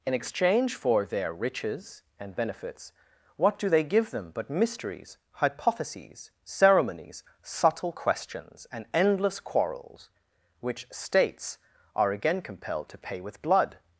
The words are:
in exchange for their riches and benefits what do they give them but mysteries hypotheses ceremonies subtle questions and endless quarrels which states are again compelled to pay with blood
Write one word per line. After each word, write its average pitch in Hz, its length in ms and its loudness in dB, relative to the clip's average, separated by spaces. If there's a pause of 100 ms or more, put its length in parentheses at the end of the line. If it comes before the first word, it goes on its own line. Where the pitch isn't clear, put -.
in 131 80 0
exchange 196 580 0
for 110 320 2
their 95 260 -4
riches 113 680 -6 (180)
and 98 160 -12
benefits - 560 -6 (460)
what 196 220 2
do 202 100 -2
they 160 160 6
give 208 280 2
them 92 220 -6
but 113 160 -6
mysteries 147 680 -4 (160)
hypotheses - 1000 -2 (140)
ceremonies 123 800 4 (180)
subtle 170 500 0
questions - 800 -4
and 113 220 -8
endless 190 480 2
quarrels - 680 -2 (500)
which 120 320 -6
states - 680 0 (380)
are 101 160 4
again 156 300 -2
compelled 87 480 -6
to - 80 -16
pay 92 240 -8
with 101 180 -12
blood 170 380 2 (220)